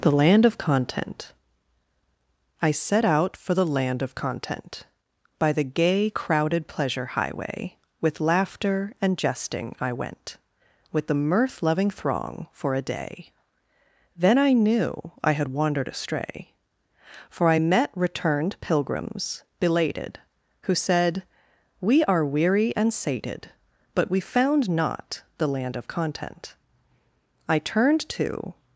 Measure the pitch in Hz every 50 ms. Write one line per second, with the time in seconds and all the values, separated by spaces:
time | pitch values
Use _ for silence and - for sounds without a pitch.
0 | - 156 143 143 147 165 196 220 220 233 - - - - 143 131 123 - - -
1 | - - - - - - - _ _ _ _ _ _ _ _ _ _ _ _ _
2 | _ _ _ _ _ _ _ _ _ _ _ _ - 156 147 - - - 202 220
3 | 226 190 156 147 170 190 - - - - 180 175 185 165 143 135 131 127 127 127
4 | 147 - _ - - 131 123 - - - - - - - - - - _ _ _
5 | _ _ _ _ _ _ _ _ 160 151 147 151 143 131 131 - 165 175 185 196
6 | 208 220 _ - - - 165 151 151 156 165 170 156 - - - 147 127 - 131
7 | 123 131 - 117 90 67 - - - - - - - 185 _ _ _ _ _ _
8 | - 160 151 - 160 156 170 185 196 - - - - 202 196 196 196 202 - _
9 | 202 190 185 - - 131 127 - - - - - 117 113 - - 127 127 123 127
10 | 135 - - _ _ - - _ _ _ _ _ _ _ _ _ _ _ - 156
11 | 151 - 147 143 147 151 175 208 254 254 - - - 160 160 180 196 208 - -
12 | - 139 117 69 - 62 60 - 165 _ _ - - 139 131 135 135 - 117 69
13 | 67 - - - - _ _ _ _ _ _ _ _ _ _ _ _ _ _ _
14 | _ _ _ 170 175 185 233 269 285 277 262 233 214 214 226 233 165 - - -
15 | - 165 _ - - 156 147 151 147 131 131 139 156 151 147 143 131 - - -
16 | - - 165 135 - - - - - _ _ _ _ _ _ _ _ _ _ _
17 | _ - - - - _ - - 175 165 160 160 160 165 175 214 285 - - 180
18 | 180 175 _ - - 160 147 143 151 190 - _ - - 170 147 139 - 120 110
19 | - - - - - - - - _ _ _ _ 175 170 165 170 165 151 - -
20 | - - - - _ _ _ _ _ _ _ _ - - 180 - - - 180 175
21 | 175 175 165 190 - _ _ _ _ _ _ _ _ _ _ _ 185 196 262 311
22 | 320 - 190 165 151 143 139 151 160 180 190 208 220 233 - - 214 226 220 -
23 | - 151 131 110 - 123 - - - - _ _ _ _ _ _ _ _ _ 190
24 | - - 180 190 - - - 247 254 277 302 302 247 190 170 165 160 131 - -
25 | _ _ - - _ _ _ - 160 143 139 135 127 127 123 123 117 - - 175
26 | 165 156 147 - - - - - - - - _ _ _ _ _ _ _ _ _
27 | _ _ _ _ _ _ _ _ _ - 160 156 151 - - 214 233 277 311 311
28 | - - - - 156 - - - - - - _ _ _ _